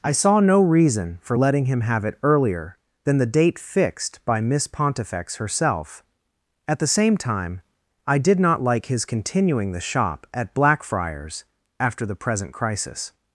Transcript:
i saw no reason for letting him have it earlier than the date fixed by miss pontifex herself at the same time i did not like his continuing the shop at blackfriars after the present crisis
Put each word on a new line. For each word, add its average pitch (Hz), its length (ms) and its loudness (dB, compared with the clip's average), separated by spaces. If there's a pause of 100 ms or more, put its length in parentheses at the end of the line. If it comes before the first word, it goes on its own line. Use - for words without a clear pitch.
i 147 80 -2
saw 202 280 4
no 196 220 6
reason 135 600 2
for 120 160 -2
letting 135 300 2
him 127 160 0
have 110 240 0
it 107 180 -4
earlier 110 540 0 (280)
than 139 120 2
the 131 80 4
date 156 340 2
fixed - 640 -4
by 110 160 0
miss 131 260 0
pontifex 127 720 -6
herself 104 680 -4 (640)
at 151 120 -2
the 156 60 0
same 214 300 2
time 92 460 -4 (440)
i 143 120 2
did 180 200 2
not 170 240 2
like 120 240 0
his 123 180 -2
continuing 120 680 -2
the 87 80 -6
shop 95 520 -4
at 120 200 -6
blackfriars 90 920 -2 (340)
after 123 260 -2
the 101 100 -6
present 90 380 -4
crisis - 600 -6 (200)